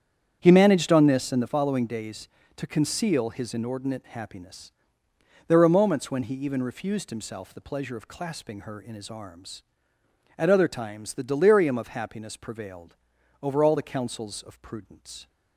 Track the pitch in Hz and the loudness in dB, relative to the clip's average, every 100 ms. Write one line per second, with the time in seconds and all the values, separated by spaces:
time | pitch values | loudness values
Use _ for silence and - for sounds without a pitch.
0 | _ _ _ _ 180 180 202 190 147 165 | _ _ _ _ 8 10 8 6 4 6
1 | 147 135 - 127 117 147 143 131 117 117 | 6 4 -2 -4 -2 -2 -2 -2 -4 -6
2 | 110 107 - _ _ - - 160 147 - | -10 -14 -18 _ _ -14 -6 -2 -2 -2
3 | 226 147 113 - 120 117 117 131 135 131 | 0 0 -2 -6 -8 -6 -6 -6 -6 -6
4 | _ 117 107 98 90 - - _ _ _ | _ -14 -14 -14 -18 -20 -20 _ _ _
5 | _ _ _ _ _ 165 165 180 214 147 | _ _ _ _ _ 6 6 6 2 -2
6 | - 131 113 135 143 135 123 - 190 208 | -4 -8 -6 -8 -6 -4 -6 -8 -6 -6
7 | - 113 - 101 92 - - 143 127 117 | -8 -12 -12 -14 -14 -20 -10 -10 -8 -12
8 | - - 170 151 - 101 113 104 120 107 | -14 -14 -12 -12 -14 -14 -14 -16 -14 -16
9 | 101 110 98 85 92 - _ _ _ _ | -14 -14 -16 -18 -20 -20 _ _ _ _
10 | _ _ _ - 160 196 165 - 110 107 | _ _ _ -2 2 4 2 -2 -12 -12
11 | 107 - 123 143 190 214 160 123 110 120 | -12 -12 -6 2 6 6 4 -2 -6 -10
12 | 107 117 110 - - 110 101 90 82 _ | -10 -12 -16 -16 -14 -12 -12 -14 -20 _
13 | _ _ _ _ 143 139 151 151 - 139 | _ _ _ _ -4 2 2 2 -4 -6
14 | 120 - 107 - - - - 113 95 - | -6 -8 -12 -12 -18 -20 -16 -16 -16 -20
15 | - - - _ _ | -20 -20 -20 _ _